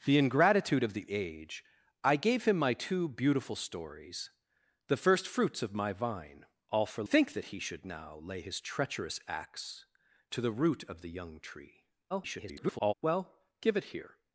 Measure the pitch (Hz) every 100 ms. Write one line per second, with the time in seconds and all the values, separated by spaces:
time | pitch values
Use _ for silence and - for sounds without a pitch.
0 | - 143 139 131 175 202 - 139 117 101
1 | - 101 90 80 80 - _ _ _ _
2 | 131 147 208 247 226 185 135 120 - 185
3 | 170 113 135 135 - 104 - 87 80 76
4 | 76 - - _ _ _ _ _ - 135
5 | 185 185 - - 220 - 107 104 104 98
6 | 120 98 76 71 - _ _ 107 104 -
7 | 104 294 285 104 - 95 - 82 92 80
8 | 78 78 82 95 95 - - - 135 -
9 | 82 - - 80 80 - - - - _
10 | _ _ _ - 117 110 165 135 - 87
11 | 87 87 85 78 - 73 71 _ _ _
12 | _ 196 - - 104 71 160 - 104 104
13 | 156 165 90 _ _ _ 226 202 - 87
14 | - _ _